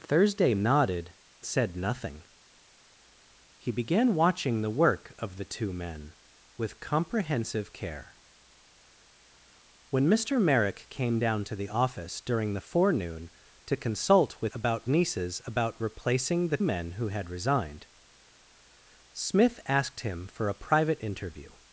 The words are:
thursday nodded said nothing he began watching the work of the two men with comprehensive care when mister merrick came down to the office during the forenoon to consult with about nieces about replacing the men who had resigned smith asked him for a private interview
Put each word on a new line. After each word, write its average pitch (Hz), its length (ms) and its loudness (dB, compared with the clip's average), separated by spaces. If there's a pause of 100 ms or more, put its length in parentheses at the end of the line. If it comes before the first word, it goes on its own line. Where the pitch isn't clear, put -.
thursday 180 520 4
nodded 101 600 2 (320)
said 101 320 -2
nothing 90 460 -4 (1300)
he - 140 -4
began 165 440 2
watching 151 480 2
the 107 80 0
work 123 480 2
of 92 180 -8
the 98 80 -6
two 104 260 -4
men 82 420 -8 (440)
with - 240 -6
comprehensive 147 920 -2
care 78 420 -10 (1800)
when 135 180 4
mister 220 300 2
merrick 127 500 2
came 120 300 0
down 110 300 0
to 110 100 -6
the 98 140 -6
office 117 500 -2
during 110 340 0
the 98 60 -2
forenoon 90 680 0 (360)
to 139 100 -2
consult 127 640 2
with 110 140 -2
about 113 340 -2
nieces 123 580 0
about 117 340 -2
replacing 139 680 0
the 151 140 0
men 87 320 0
who 107 160 -2
had 98 200 -4
resigned 90 580 -2 (1300)
smith - 540 2
asked 139 340 0
him 90 260 -6
for 107 220 -2
a 101 40 -2
private 156 480 0
interview 92 500 -8 (220)